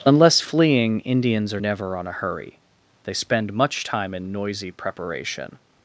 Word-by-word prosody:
Unless 155 Hz, +4 st, +8 dB
fleeing, 130 Hz, -9 st, +3 dB
Indians 120 Hz, -5 st, 0 dB
are 100 Hz, -, -4 dB
never 100 Hz, -2 st, -3 dB
on 90 Hz, 0 st, -8 dB
a 90 Hz, -, -8 dB
hurry; -, -, -6 dB, 0.5 s
they -, -, -7 dB
spend 110 Hz, -4 st, -1 dB
much 135 Hz, +6 st, +1 dB
time 100 Hz, -4 st, -4 dB
in 95 Hz, +1 st, -9 dB
noisy 100 Hz, -2 st, -6 dB
preparation. -, -, -8 dB
105 Hz, 155 wpm, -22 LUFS, 100-125 Hz, 0.5 s, Unless